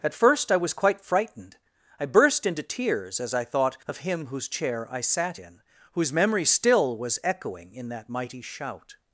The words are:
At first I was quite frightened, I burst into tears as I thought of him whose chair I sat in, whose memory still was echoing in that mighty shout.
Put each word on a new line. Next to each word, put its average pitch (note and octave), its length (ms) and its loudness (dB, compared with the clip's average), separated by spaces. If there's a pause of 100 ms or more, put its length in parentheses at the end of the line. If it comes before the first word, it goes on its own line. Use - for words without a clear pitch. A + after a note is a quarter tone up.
At - 100 -2
first C4+ 380 4
I F#3 60 6
was F3 160 0
quite - 280 2
frightened, C#3+ 560 -2 (420)
I D3 60 -2
burst A3 420 6
into D#3 160 -2
tears A#2 560 -4
as A#2+ 120 -4
I A#2+ 120 0
thought C3 340 0 (100)
of C#3+ 100 -8
him E3 300 -6
whose B2+ 200 -8
chair A#2+ 420 -4
I B2+ 120 -6
sat E3+ 380 -2
in, F2 240 -20 (320)
whose D#3 200 0
memory F#3+ 320 2
still E3 520 4
was A#2 260 -6
echoing G2+ 500 -4
in A#2+ 160 -12
that A#2 220 -12
mighty B2 320 -8
shout. - 560 -12 (160)